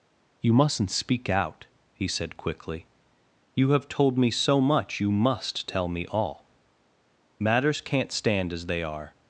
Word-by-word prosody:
"You 115 -1 +3
mustn't 125 -7 +4
speak 125 0 -1
out," 95 0 -1 0.3
he - - -4
said - - -4
quickly, 80 +1 -8 0.7
"you 135 +2 +3
have 145 -1 +2
told 135 -3 +2
me 125 -2 +4
so 140 +4 +3
much 140 +2 +2
you 100 0 0
must 110 +4 0
tell 90 -2 -2
me 85 0 -5
all. - - -3 0.9
Matters 125 +8 +2
can't 135 -3 -1
stand 95 -6 0
as 85 0 -7
they 85 -2 -2
are. 75 -2 -8
115 Hz, 155 wpm, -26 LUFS, 90-130 Hz, 0.9 s, mustn't